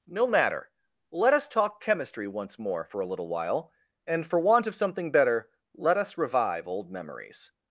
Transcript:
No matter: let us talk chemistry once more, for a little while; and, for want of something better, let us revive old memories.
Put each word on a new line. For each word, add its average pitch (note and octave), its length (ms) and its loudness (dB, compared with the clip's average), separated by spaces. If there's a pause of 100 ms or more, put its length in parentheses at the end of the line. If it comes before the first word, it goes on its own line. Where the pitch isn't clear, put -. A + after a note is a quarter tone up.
No F#3+ 180 0
matter: C#3+ 460 0 (400)
let G#3+ 200 4
us C#4+ 160 2
talk G#3 320 0
chemistry C#3 480 -2
once G2+ 300 -8
more, F#2+ 260 -4
for G2+ 180 -6
a F#2+ 40 0
little F2+ 220 -6
while; E2+ 440 -2 (360)
and, E3 180 -2
for F3 140 2
want G#3+ 260 6
of G#3+ 80 -6
something F#3 380 -2
better, B2 400 4 (240)
let E3+ 200 2
us G3 220 -4
revive A2 500 0
old F#2 220 -6
memories. C#2 640 -10 (200)